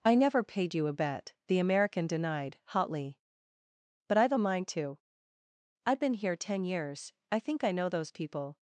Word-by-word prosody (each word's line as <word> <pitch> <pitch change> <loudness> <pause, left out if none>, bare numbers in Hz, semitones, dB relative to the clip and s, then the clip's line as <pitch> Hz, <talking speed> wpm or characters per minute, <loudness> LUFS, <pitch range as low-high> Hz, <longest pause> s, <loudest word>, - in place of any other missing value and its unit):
"I 225 +1 +8
never 265 -1 +6
paid 185 -4 -2
you 155 -2 +1
a 150 - -2
bet," 145 -2 -3
the 185 -1 +4
American 190 -1 +3
denied, 160 -4 -3
hotly. 150 -7 -2 0.9
"But 210 - +3
I've 240 +5 +7
a 275 - +4
mind 190 -4 +1
to. 145 -3 -4 0.9
I've 260 +2 +3
been 280 -4 +2
here 195 -5 -1
ten 195 +2 -3
years, 160 -6 -4 0.2
I 215 - +3
think 300 +5 -4
I 215 - +4
know 180 0 0
those 170 -4 -3
people." 145 -3 -7
180 Hz, 180 wpm, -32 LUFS, 155-215 Hz, 0.9 s, I